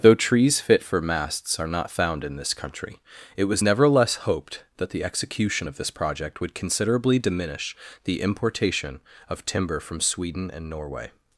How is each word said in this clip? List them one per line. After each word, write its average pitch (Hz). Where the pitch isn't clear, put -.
Though 113
trees 127
fit -
for -
masts 80
are 82
not 85
found 82
in 71
this 69
country, -
it 98
was 98
nevertheless 123
hoped -
that 90
the 78
execution -
of 69
this -
project 76
would 87
considerably 120
diminish 87
the -
importation 87
of -
timber 87
from 82
Sweden 90
and 80
Norway. 73